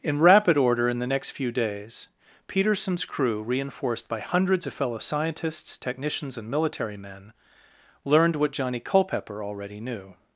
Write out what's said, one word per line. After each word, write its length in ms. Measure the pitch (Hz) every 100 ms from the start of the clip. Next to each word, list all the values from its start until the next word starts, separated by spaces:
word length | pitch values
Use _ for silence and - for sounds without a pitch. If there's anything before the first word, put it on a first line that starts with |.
In 160 | - 147
rapid 380 | 165 208 202 147
order 320 | 127 120 120
in 80 | 123
the 80 |
next 240 | 123 135 -
few 220 | - 127
days, 560 | 120 110 101 107 - - _ _ _ -
Peterson's 580 | 190 202 202 - 180
crew 380 | - - 127 107
reinforced 640 | 110 131 139 - 127 117 -
by 100 | 110
hundreds 460 | - 180 185 185
of 80 | 139
fellow 240 | - 127 113
scientists, 800 | - 151 160 156 160 - - -
technicians 640 | 127 127 147 - 139 123
and 100 | 107
military 480 | 143 156 - 113 101
men, 360 | 98 98 101 _ _ _ _ _ _ _
learned 320 | 139 151 165
what 160 | 156 147
Johnny 280 | 147 127 123
Culpepper 640 | - 190 190 113 - 104
already 360 | 104 101 101 104
knew. 360 | 120 110 98 - _